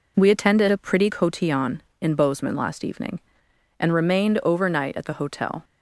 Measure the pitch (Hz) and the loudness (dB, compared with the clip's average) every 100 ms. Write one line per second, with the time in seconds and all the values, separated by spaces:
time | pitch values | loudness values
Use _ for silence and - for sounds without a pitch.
0 | _ - 196 208 202 214 202 202 - 185 | _ 4 4 4 4 4 4 0 0 2
1 | 208 - 170 - 170 135 131 - _ _ | 2 2 -2 0 -2 -2 -2 -6 _ _
2 | 160 147 143 139 - 143 104 - - - | -2 2 0 0 -6 -4 -6 -6 -10 -8
3 | - 175 _ _ _ _ _ _ 170 165 | -10 -10 _ _ _ _ _ _ 0 2
4 | 170 185 208 214 - 175 190 160 139 - | 2 2 2 0 0 0 0 -2 -4 -6
5 | 156 156 147 - - - _ _ | -8 -6 -8 -6 -6 -8 _ _